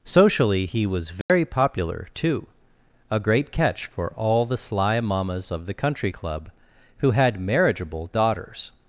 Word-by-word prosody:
Socially 115 Hz, -, +5 dB
he 105 Hz, +4 st, -1 dB
was 90 Hz, -4 st, -3 dB
very 165 Hz, -, +2 dB
popular, 130 Hz, -, -1 dB
too, -, -, -1 dB, 0.6 s
a 110 Hz, -, +1 dB
great 110 Hz, +7 st, +1 dB
catch 160 Hz, -1 st, 0 dB
for 85 Hz, -2 st, -6 dB
all 110 Hz, +2 st, +2 dB
the 125 Hz, +1 st, -2 dB
sly 105 Hz, +1 st, 0 dB
mamas 95 Hz, -4 st, -3 dB
of 85 Hz, -1 st, -6 dB
the 100 Hz, -, -6 dB
country 140 Hz, -8 st, -2 dB
club 80 Hz, -3 st, -8 dB, 0.5 s
who 135 Hz, -, +3 dB
had 120 Hz, -4 st, +3 dB
marriageable 85 Hz, -4 st, 0 dB
daughters. 110 Hz, +2 st, -1 dB
105 Hz, 150 wpm, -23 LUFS, 90-120 Hz, 0.6 s, Socially